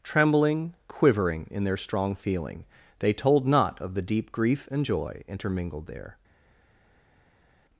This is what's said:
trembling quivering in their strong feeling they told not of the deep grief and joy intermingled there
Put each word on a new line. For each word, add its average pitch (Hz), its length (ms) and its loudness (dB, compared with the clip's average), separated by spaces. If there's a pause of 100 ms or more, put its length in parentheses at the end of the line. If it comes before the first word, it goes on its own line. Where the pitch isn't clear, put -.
trembling 151 680 2 (140)
quivering 95 640 2
in 101 120 -2
their 98 140 0
strong 98 380 -2
feeling 87 500 -6 (340)
they 104 140 2
told 135 320 2
not 131 340 2
of 92 140 -8
the 95 80 -2
deep 107 300 -4
grief 117 400 0
and 143 120 -2
joy 82 460 -4
intermingled 87 600 -6
there - 300 -14 (1600)